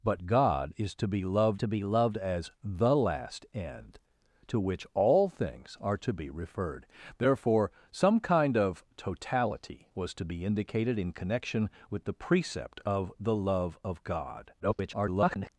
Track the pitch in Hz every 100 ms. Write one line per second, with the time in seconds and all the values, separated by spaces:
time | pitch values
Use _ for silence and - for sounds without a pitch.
0 | 110 92 90 120 131 69 71 - 101 -
1 | 107 101 92 101 110 98 110 107 98 110
2 | 120 104 95 87 85 _ 101 87 117 143
3 | 104 71 - - - 113 82 127 110 -
4 | _ _ _ _ - 117 95 92 - -
5 | 104 170 196 - 87 - - - 101 101
6 | - 87 71 76 85 - 87 67 - -
7 | - - 127 135 120 110 104 _ _ -
8 | 190 226 - 170 147 113 98 87 _ -
9 | - 90 - 127 117 - - 67 _ -
10 | 87 - 85 85 95 107 101 113 113 110
11 | 90 - 92 120 - 117 107 - - 101
12 | - - - 180 165 - - - 104 98
13 | 92 - 107 107 95 92 90 80 101 90
14 | - 85 67 55 - _ 98 - 95 107
15 | 104 92 180 98 95